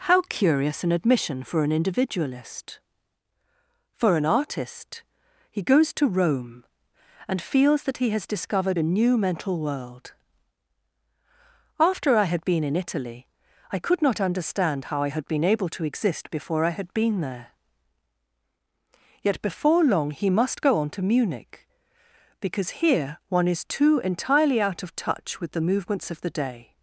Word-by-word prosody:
How 365 +1 +6
curious 150 -6 +1
an 170 - +1
admission 170 - +1
for 160 +2 -1
an 150 - 0
individualist, 165 - -3 1.1
for 205 -8 +3
an 150 - 0
artist! 295 - -2 0.5
He 205 - -4
goes 295 - +5
to 290 - +2
Rome, 135 - -1 0.6
and 190 - -2
feels 285 - +3
that 270 -2 -3
he 250 -2 +1
has 215 -3 -2
discovered 190 -3 -1
a 165 +1 +1
new 235 +4 +3
mental 185 -2 -1
world. 130 -5 -7 1.7
'After 320 -6 +4
I 205 -5 +3
had 170 -2 -2
been 170 -4 +1
in 145 +2 -1
Italy 125 -9 -5 0.5
I - - -2
could 360 -1 +1
not 265 -8 +2
understand 180 -5 -1
how 145 -2 -3
I 145 - 0
had 155 0 -5
been 155 -1 -1
able 195 0 +2
to 170 - -7
exist 160 +4 -3
before 160 0 -2
I 170 - +2
had 180 +1 -8
been 220 -4 +1
there.' 125 -5 -7 1.7
Yet 200 -1 -1
before 300 - +3
long 170 - +3
he 190 +7 -1
must 235 +7 +1
go 275 - +4
on 150 -1 -2
to 190 - -7
Munich, 225 +2 -1 0.7
because 190 -1 -4
'here 170 - +1
one 180 -1 +2
is 175 -2 -1
too 295 0 +3
entirely 260 - +2
out 200 -2 -1
of 170 - -12
touch - - -4
with 170 -4 -6
the 165 -1 -2
movements 200 +1 -1
of 170 -2 -8
the 175 - -4
day.' 125 -6 -7
185 Hz, 155 wpm, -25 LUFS, 155-225 Hz, 1.7 s, How